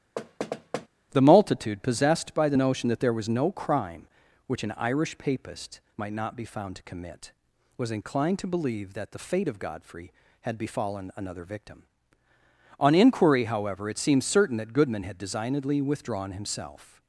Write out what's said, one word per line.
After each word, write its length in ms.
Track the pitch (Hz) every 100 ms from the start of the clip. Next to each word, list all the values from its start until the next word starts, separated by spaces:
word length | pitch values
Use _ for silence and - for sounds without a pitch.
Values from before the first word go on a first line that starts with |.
| _ - - _ - - _ - - _ _
The 100 | 139
multitude, 640 | 135 185 208 127 110 104
possessed 500 | - 113 143 165 -
by 140 | - 151
the 80 |
notion 340 | 135 131 127 120
that 100 | 113
there 140 | 127
was 160 | 113 107
no 200 | 117 156
crime 580 | - - 143 95 80 - _ _ _ -
which 160 | 127
an 100 | 104
Irish 440 | - 117 139 156 -
Papist 640 | - 131 - 78 - - _ -
might 160 | 104
not 220 | 107 110 -
be 100 | 110
found 300 | 107 98 92
to 80 |
commit, 480 | - 90 87 71 - _ _ _ _ -
was 140 | 117
inclined 480 | 110 - 143 156 196
to 80 | 190
believe 460 | 175 143 110 95
that 180 | 104 98
the 80 | -
fate 280 | - 180 175
of 120 | 98
Godfrey 520 | 87 80 - 85 87 _ _ _
had 160 | - 110
befallen 540 | 107 - 101 101 92 -
another 280 | 95 90
victim. 400 | 85 107 - 90 _ _ _ _ _ _ _ _ _ -
On 160 | 143 165
inquiry 480 | 254 - 180 131
however 440 | 110 110 104 92 104
it 120 | 107
seems 260 | - 135 -
certain 320 | 202 202 113
that 160 | 110
Goodman 300 | 117 147 107
had 160 | 92 92
designedly 600 | 98 110 117 143 135 143
withdrawn 520 | 139 143 - 101 95
himself. 680 | 95 101 - 78 71 - _